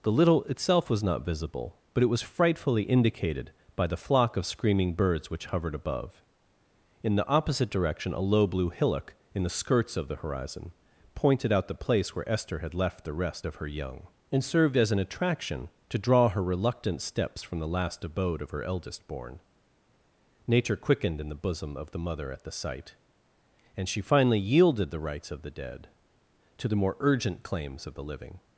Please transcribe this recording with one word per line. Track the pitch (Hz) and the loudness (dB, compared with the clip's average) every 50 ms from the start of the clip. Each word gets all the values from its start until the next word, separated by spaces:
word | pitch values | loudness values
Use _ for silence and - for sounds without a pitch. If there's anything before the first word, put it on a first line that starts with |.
| - | 0
The | 110 | 2
little | 107 131 170 170 165 143 - | 4 6 6 6 6 4 2
itself | - 131 - - - 180 175 - - | -2 -6 -4 0 2 2 2 2 2
was | 120 101 107 | 0 0 2
not | 95 80 60 71 | 0 0 0 -2
visible; | 87 82 73 80 76 - 64 60 - - _ _ _ _ | -4 -2 -2 -4 -6 -6 -8 -8 -8 -12 _ _ _ _
but | 120 | 2
it | 123 117 | 4 4
was | 120 113 - | 4 0 -2
frightfully | - - - 175 170 160 - - 139 120 110 98 | -6 0 2 2 2 2 0 0 0 2 2 2
indicated | 90 123 127 117 113 - - - 85 73 65 65 - _ _ _ - _ | 4 4 6 6 4 2 0 -2 -2 -2 -4 -8 -10 _ _ _ -12 _
by | - 92 | -2 0
the | 82 85 - | 0 -2 -6
flock | - - 139 131 120 110 - | -2 2 4 4 4 4 0
of | 101 92 | -4 -4
screaming | - - - - 107 101 98 92 90 82 | -4 -6 0 2 2 4 4 2 2 2
birds | 87 98 92 85 78 - - | 2 2 2 2 0 -2 -6
which | 82 85 - | -10 -10 -6
hovered | - - 87 80 82 73 | -4 -4 -4 -4 -4 -6
above. | 71 - - 69 60 58 92 - _ _ _ _ _ _ _ _ _ _ _ _ _ _ _ _ _ - | -4 -4 -4 -4 -4 -6 -10 -14 _ _ _ _ _ _ _ _ _ _ _ _ _ _ _ _ _ 0
In | 110 104 | 2 2
the | 101 - | 2 2
opposite | - 139 156 151 - 135 - 127 104 | 2 2 2 2 0 0 0 -2 0
direction | - 95 90 78 78 - - 92 | 0 0 0 0 0 -2 -4 -6
a | - - | -4 -2
low, | 95 98 104 107 104 | 0 4 4 4 4
blue | 90 87 92 90 85 | 4 2 0 0 0
hillock, | - - 151 123 78 67 - - - _ _ _ _ | 0 0 0 0 0 -2 -6 -12 -20 _ _ _ _
in | 98 90 | -2 -2
the | 87 | -2
skirts | - - - - 135 120 110 - - | -2 -6 0 2 2 2 2 0 -4
of | 92 73 | -6 -4
the | 67 69 | -4 -6
horizon, | - - 78 69 65 65 65 - - 73 85 - _ _ _ _ _ - - _ | -6 -4 -6 -4 -4 -6 -8 -10 -12 -12 -14 -16 _ _ _ _ _ -20 -16 _
pointed | - - 143 139 123 - 110 | 2 4 4 4 4 2 2
out | 107 95 - | 2 2 2
the | - 101 | 0 -8
place | - - - 123 104 90 - - | -6 0 0 2 2 2 0 -4
where | 92 - | -6 -2
Esther | - 113 104 - - 87 78 | -2 -2 -2 -2 -6 -8 -6
had | 78 80 80 | -6 -6 -2
left | 87 92 87 - - _ | -2 -2 -2 -2 -6 _
the | 80 73 | -8 -4
rest | 78 90 80 - - - | -2 -4 -4 -4 -6 -8
of | 85 76 | -8 -8
her | - 78 | -6 -10
young, | 76 73 73 71 65 65 67 - - _ _ _ _ | -8 -6 -6 -8 -8 -10 -14 -18 -20 _ _ _ _
and | - 135 135 | -2 -2 -2
served | - - 165 160 147 127 | 2 2 2 2 4 4
as | 127 113 104 | 2 2 4
an | 110 98 | 2 0
attraction | 95 - - - 180 180 165 - - - 78 64 64 - _ _ _ _ | 0 -2 -4 -4 -2 -2 -2 -4 -6 -8 -8 -8 -8 -12 _ _ _ _
to | - 110 | -6 -4
draw | 101 123 127 123 120 113 | 2 4 6 6 6 4
her | 92 101 | 4 0
reluctant | 92 90 90 90 101 120 120 - - 104 85 76 | 0 0 0 0 0 -2 -2 -2 -4 -4 -4 -4
steps | - - _ - 87 - _ - | -8 -6 _ -4 -4 -4 _ -12
from | - - 87 82 | -12 -8 -6 -4
the | 80 | -4
last | 80 87 90 90 85 - - - | -2 -2 -2 -2 -4 -4 -8 -10
abode | 82 78 95 92 90 82 71 | -6 -4 -2 -2 -2 -2 -4
of | 73 - | -6 -8
her | - 73 | -6 -6
eldest | 55 - 92 90 73 62 64 - _ - | -4 -4 -6 -6 -6 -10 -14 -14 _ -12
born. | 76 65 62 60 67 80 _ _ _ _ _ _ _ _ _ _ _ _ _ _ _ _ _ _ _ _ _ | -10 -10 -10 -12 -14 -16 _ _ _ _ _ _ _ _ _ _ _ _ _ _ _ _ _ _ _ _ _
Nature | - 120 123 - - 107 | 2 2 2 4 2 -4
quickened | - - - 143 - - 95 80 76 | -2 2 0 0 2 2 -2 -2 -2
in | 76 | -6
the | 76 76 73 | -8 -8 -4
bosom | - 95 85 - 80 73 73 | -4 -4 -4 -4 -6 -8 -8
of | 67 76 78 | -8 -10 -8
the | - 85 85 | -6 -6 -4
mother | 85 82 73 73 67 | -4 -4 -4 -6 -8
at | 65 - _ | -10 -10 _
the | - | -12
sight; | - - - 80 65 - - - - _ _ _ _ _ _ _ _ _ _ _ _ _ _ _ _ | -12 -8 -8 -8 -8 -8 -12 -18 -20 _ _ _ _ _ _ _ _ _ _ _ _ _ _ _ _
and | - 95 - | -8 -6 -4
she | - 107 95 - | -4 -6 0 4
finally | 147 143 131 123 113 104 | 4 6 6 6 4 2
yielded | 95 101 127 160 185 175 135 107 92 73 | 2 4 6 6 6 6 4 2 -2 -2
the | 85 80 76 | -4 -6 -6
rights | 76 73 73 - - | -6 -6 -8 -8 -10
of | 82 71 | -12 -10
the | 73 73 | -10 -12
dead, | 71 73 67 62 62 - - - _ _ _ _ _ _ _ _ _ _ _ _ _ | -10 -10 -10 -10 -10 -12 -16 -20 _ _ _ _ _ _ _ _ _ _ _ _ _
to | - - 110 | -6 -2 0
the | 107 101 | 2 2
more | 98 95 - - | 2 2 0 2
urgent | 143 143 139 120 - 107 87 - | 2 2 2 2 0 -4 -4 -6
claims | - - - 85 73 69 67 67 - | -8 -6 -6 -4 -4 -6 -10 -10 -12
of | 73 67 | -12 -10
the | - | -10
living. | 71 76 73 67 62 65 - 92 _ _ _ | -8 -8 -8 -10 -10 -16 -16 -18 _ _ _